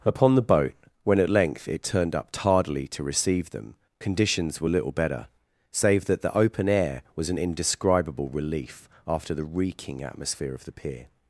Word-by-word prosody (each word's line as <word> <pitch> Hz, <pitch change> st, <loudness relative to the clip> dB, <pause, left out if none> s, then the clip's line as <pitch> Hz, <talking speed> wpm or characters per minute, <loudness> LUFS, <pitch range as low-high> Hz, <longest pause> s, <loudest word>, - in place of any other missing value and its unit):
Upon 130 Hz, 0 st, +5 dB
the 130 Hz, -, +6 dB
boat, 75 Hz, -, +3 dB, 0.3 s
when -, -, +4 dB
at -, -, +4 dB
length -, -, +2 dB
it -, -, -5 dB
turned 85 Hz, -2 st, 0 dB
up 75 Hz, -, -4 dB
tardily 85 Hz, -8 st, +1 dB
to 75 Hz, -, -8 dB
receive 90 Hz, +5 st, 0 dB
them, -, -, -12 dB, 0.2 s
conditions 95 Hz, -5 st, 0 dB
were 80 Hz, -, -1 dB
little 90 Hz, +2 st, 0 dB
better, 80 Hz, -5 st, -2 dB, 0.4 s
save 100 Hz, -2 st, +3 dB
that 95 Hz, -, 0 dB
the -, -, -3 dB
open 105 Hz, -2 st, +3 dB
air 85 Hz, -11 st, +1 dB
was 80 Hz, +1 st, -3 dB
an 90 Hz, -, -1 dB
indescribable 85 Hz, -3 st, +1 dB
relief 75 Hz, -1 st, -6 dB, 0.2 s
after 80 Hz, +1 st, -3 dB
the 75 Hz, 0 st, -5 dB
reeking 80 Hz, -5 st, -5 dB
atmosphere 70 Hz, 0 st, -5 dB
of 65 Hz, -, -14 dB
the -, -, -12 dB
pier. -, -, -11 dB
80 Hz, 175 wpm, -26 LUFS, 70-95 Hz, 0.4 s, the